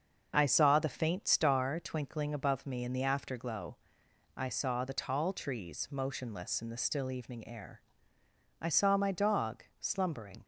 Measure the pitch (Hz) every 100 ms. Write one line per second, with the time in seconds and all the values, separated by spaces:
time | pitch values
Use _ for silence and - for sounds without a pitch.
0 | _ _ _ - 147 - 147 147 147 -
1 | 160 180 - - 151 135 131 160 - 156
2 | 143 151 147 147 143 135 143 123 123 127
3 | 135 139 - 123 127 110 85 - _ _
4 | _ _ _ - 131 - 135 123 131 135
5 | - 135 170 190 - 123 87 76 - 139
6 | 135 - 123 98 87 - 117 117 - 143
7 | 131 127 123 120 - 117 95 - _ _
8 | _ _ _ _ _ _ 165 - 196 196
9 | 196 185 208 190 110 - - _ - -
10 | 180 127 101 90